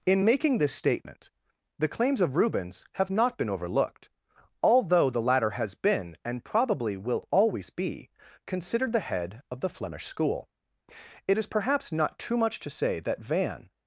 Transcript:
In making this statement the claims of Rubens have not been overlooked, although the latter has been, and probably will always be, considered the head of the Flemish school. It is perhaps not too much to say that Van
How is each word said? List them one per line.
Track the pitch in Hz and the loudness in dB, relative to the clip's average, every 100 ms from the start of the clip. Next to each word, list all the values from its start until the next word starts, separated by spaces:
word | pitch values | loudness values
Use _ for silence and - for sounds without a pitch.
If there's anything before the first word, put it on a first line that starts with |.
| - | 4
In | 190 | 4
making | 196 269 302 240 | 4 4 2 2
this | 147 | 2
statement | - 143 123 - - - _ _ _ _ _ | 2 0 0 -6 -18 -20 _ _ _ _ _
the | 131 | -4
claims | - 254 262 | 0 0 2
of | 165 135 | 2 2
Rubens | 220 110 90 - - | 2 0 -4 -12 -12
have | - 185 | -4 0
not | 190 240 - | 2 0 0
been | 113 | -2
overlooked, | 95 87 113 120 _ - _ _ _ _ _ | -2 0 0 0 _ -20 _ _ _ _ _
although | 185 254 185 175 139 | 4 4 4 4 4
the | 117 | 2
latter | 117 131 110 | 2 2 2
has | 104 110 | 0 -4
been, | - 202 156 87 80 | 0 0 0 -4 -8
and | 117 123 | -6 -6
probably | - 220 247 160 113 98 | -2 0 0 0 -2 -4
will | 107 113 - | -2 -4 2
always | 170 220 120 - | 2 2 0 -8
be, | - 185 76 - _ - - - | -6 -6 -6 -12 _ -20 -20 -6
considered | 185 175 233 254 | -6 -2 -2 0
the | 220 - | -2 0
head | 95 87 110 _ | -4 -4 -8 _
of | 127 | -6
the | 180 | -6
Flemish | - 92 78 - | -4 -8 -6 -10
school. | - 156 80 - _ _ _ _ - - - - | -2 -2 -2 -8 _ _ _ _ -20 -20 -8 0
It | 196 | 0
is | 214 | 0
perhaps | 214 202 277 - | -2 0 -2 -2
not | 160 156 - | 0 0 -2
too | - 240 | -4 0
much | 226 - | 0 -2
to | - | -8
say | - 127 87 | -2 0 0
that | 113 - | -2 -6
Van | 110 170 147 67 95 _ | -2 -2 -2 -6 -14 _